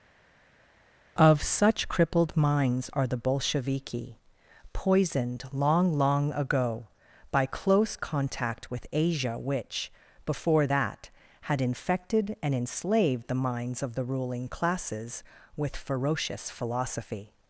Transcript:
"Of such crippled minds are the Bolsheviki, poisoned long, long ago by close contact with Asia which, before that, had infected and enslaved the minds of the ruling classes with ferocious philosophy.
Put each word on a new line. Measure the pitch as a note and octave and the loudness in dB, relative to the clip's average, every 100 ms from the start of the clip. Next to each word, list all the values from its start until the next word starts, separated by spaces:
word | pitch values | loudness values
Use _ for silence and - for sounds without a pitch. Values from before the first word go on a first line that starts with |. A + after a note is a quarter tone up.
| _ _ _ _ _ _ _ _ _ _ _ - | _ _ _ _ _ _ _ _ _ _ _ 6
"Of | D#3+ D3+ | 8 8
such | - - G#3 - - | 2 2 2 2 -2
crippled | - E3+ E3+ E3 - | 2 2 4 2 2
minds | D3 C#3+ C3+ B2 - | 2 2 2 0 -2
are | C#3+ B2+ | -2 -2
the | B2 | 0
Bolsheviki, | B2+ C3+ - C#3+ B2+ C3+ - A#2+ A2+ A2+ _ _ _ - - | 0 0 0 -2 -2 -4 -4 -8 -8 -14 _ _ _ -20 -10
poisoned | - F#3+ F#3+ F#3 C#3 B2 B2 C3 | -4 2 4 4 0 -2 -6 -6
long, | C3+ C#3+ E3 F#3 D3 | 0 2 4 4 4
long | C#3 C#3+ C#3+ | 2 4 0
ago | D3 C3+ C3+ B2 A2+ A2+ _ _ - - | -2 0 0 0 -4 -10 _ _ -20 -2
by | C#3 C3+ | 0 0
close | - F#3+ G3 A3 - | -2 2 4 2 -4
contact | - D3 C3+ - A#2+ A#2 - | -4 -2 -2 -2 -4 -4 -8
with | B2 - | -10 -4
Asia | D3+ E3 D#3+ B2+ A#2 | 0 0 0 -4 -4
which, | B2 C3+ - - - - _ - - | -4 -4 -4 -10 -10 -14 _ -10 -6
before | D3 - D#3 | -2 2 4
that, | C#3+ C#3 G#2+ G2 - - - _ | 4 2 0 -6 -18 -20 -20 _
had | - C#3+ | -2 0
infected | B2+ B2 - F#3 - A3 G#3 G#3+ | 0 -2 -2 -2 2 0 0 -4
and | D3 | -2
enslaved | C3 B2 - E3+ A3+ E3+ B2+ - | 0 -2 -6 0 2 4 0 -2
the | |
minds | B2+ C3 A#2+ B2 B2+ | -2 0 -2 -6 -6
of | C3 | -6
the | A#2 | -4
ruling | B2 C3+ B2+ B2 B2+ | -4 -4 -4 -4 -6
classes | - E3+ F3+ - A2 A#2 - - - - - | -2 0 0 -4 -8 -8 -14 -18 -20 -14 -6
with | C#3+ | -4
ferocious | - - C3+ C#3 D#3 - - - | -4 -4 -2 0 -2 -4 -8 -10
philosophy. | - A#2+ A#2+ B2+ - - G#2 G#2 _ | -8 -4 -2 -4 -6 -8 -10 -10 _